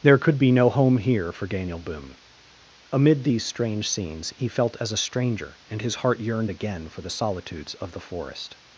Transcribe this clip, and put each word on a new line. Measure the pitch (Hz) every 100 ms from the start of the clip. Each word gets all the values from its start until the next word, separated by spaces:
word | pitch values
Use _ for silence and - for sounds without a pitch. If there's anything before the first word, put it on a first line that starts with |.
There | 143 139
could | - 139
be | 135
no | 127 123
home | 117 131 127
here | 104 113 85
for | -
Daniel | 95 98 92 85
Boone. | 82 78 67 64 - - - - - _ _
Amid | 135 147 151
these | 139 117
strange | - - 117 107 104
scenes | - 85 80 82
he | - 120
felt | - 120 -
as | 113
a | 107
stranger, | - 127 123 107 71 - -
and | 110
his | 117
heart | - 127 117
yearned | 110 110 110
again | 90 107 90 80
for | -
the | 85
solitudes | - 110 92 - 82 73
of | - 92
the | 90
forest. | - 87 69 - - - -